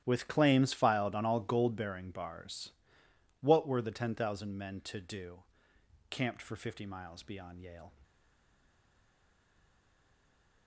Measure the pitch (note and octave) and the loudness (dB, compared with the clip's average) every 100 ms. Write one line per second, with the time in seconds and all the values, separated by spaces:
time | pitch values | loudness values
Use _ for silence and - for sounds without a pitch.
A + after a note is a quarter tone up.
0 | - B2 - - D3 C3 C3 - B2 G#2+ | 2 0 2 6 8 8 6 4 4 4
1 | G2+ G#2 A2 A#2 G2 A#2+ A#2+ G#2+ G#2 F#2 | 2 0 2 0 2 2 2 0 -4 -4
2 | F#2 F2+ E2+ E2 F2 - - _ _ _ | -8 -8 -8 -8 -12 -12 -14 _ _ _
3 | _ _ _ _ B2+ D#3+ D3 B2+ A2 G2+ | _ _ _ _ 6 6 6 0 -2 -4
4 | A#2 A2 A2 G2+ G#2 G2 G2 G2 - A2 | -4 -2 -2 -2 -6 -8 -8 -8 -10 -12
5 | F2 G#2+ F2+ F2+ - _ _ _ _ - | -10 -10 -10 -14 -20 _ _ _ _ -20
6 | _ - B2 - - G#2+ A#2 - G2+ F#2 | _ -4 -4 -4 -10 -8 -8 -8 -10 -10
7 | F2+ F2 - G2 F2+ F2+ F2+ E2+ D#2 _ | -12 -16 -12 -12 -12 -14 -14 -16 -18 _
8 | - _ _ _ _ _ _ _ _ _ | -20 _ _ _ _ _ _ _ _ _
9 | _ _ _ _ _ _ _ _ _ _ | _ _ _ _ _ _ _ _ _ _
10 | _ _ _ _ _ _ | _ _ _ _ _ _